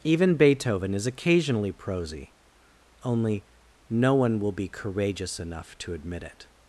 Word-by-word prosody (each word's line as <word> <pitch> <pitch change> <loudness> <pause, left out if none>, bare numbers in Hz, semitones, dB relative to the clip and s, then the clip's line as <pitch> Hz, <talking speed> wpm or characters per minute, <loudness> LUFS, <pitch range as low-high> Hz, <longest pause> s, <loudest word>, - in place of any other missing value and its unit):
Even 170 +3 +4
Beethoven 130 - +4
is 100 +3 -3
occasionally 130 - +2
prosy, 85 -8 -9 0.7
only 115 -4 -1 0.5
no 125 +4 +4
one 120 -5 +3
will 105 0 -1
be 95 0 -6
courageous 100 -3 -4
enough 85 -2 -11
to 90 - -8
admit 85 +1 -9
it. - - -17
105 Hz, 135 wpm, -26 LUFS, 90-130 Hz, 0.7 s, Even